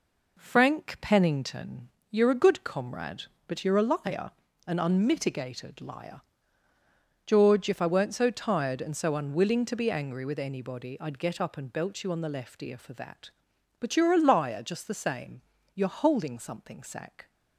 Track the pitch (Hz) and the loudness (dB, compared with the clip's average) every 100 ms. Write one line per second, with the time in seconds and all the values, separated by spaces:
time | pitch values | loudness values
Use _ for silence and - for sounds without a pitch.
0 | _ _ _ _ - 240 262 311 - - | _ _ _ _ 2 4 6 2 -6 -14
1 | - 208 170 143 127 127 131 131 120 _ | 2 4 4 2 -4 -10 -12 -14 -16 _
2 | _ 208 240 254 370 - - 147 123 123 | _ 2 4 6 6 6 -6 -6 -6 -8
3 | 78 87 - _ - 170 190 196 226 339 | -8 -10 -14 _ -10 -4 2 2 2 0
4 | 202 - - _ _ _ - 175 170 185 | -2 -6 -8 _ _ _ -4 0 2 4
5 | 226 311 180 147 127 123 - - 135 120 | 4 2 -2 -4 -8 -10 -16 -14 -14 -12
6 | 117 143 _ _ _ _ _ _ _ _ | -14 -18 _ _ _ _ _ _ _ _
7 | _ _ - 214 208 208 202 190 170 185 | _ _ 2 6 8 6 2 0 2 2
8 | 214 208 247 - - 180 135 131 156 147 | 0 0 -2 0 -2 0 0 -4 -6 -2
9 | 170 147 143 147 208 233 240 226 233 165 | -2 -2 -2 0 2 2 0 -2 -2 -2
10 | 139 127 131 151 139 131 123 127 127 135 | -6 -6 -6 -4 -6 -6 -8 -10 -10 -8
11 | 156 135 175 175 175 - 135 160 185 196 | -8 -4 -4 -2 -6 -6 -6 -4 -4 -4
12 | 196 170 160 143 120 - 139 123 - 120 | -6 -4 -4 -6 -10 -12 -12 -12 -16 -14
13 | - - - _ _ _ _ _ 226 - | -14 -16 -20 _ _ _ _ _ -2 2
14 | 339 359 294 196 131 104 113 170 - 214 | 6 6 6 4 2 -6 -8 -10 -8 -4
15 | 170 123 - 123 _ _ _ - 190 - | -4 -4 -10 -18 _ _ _ -4 -4 2
16 | 302 269 156 123 - 117 - - - - | 2 2 -2 -8 -12 -12 -14 -18 -14 -14
17 | - - - _ _ | -14 -18 -20 _ _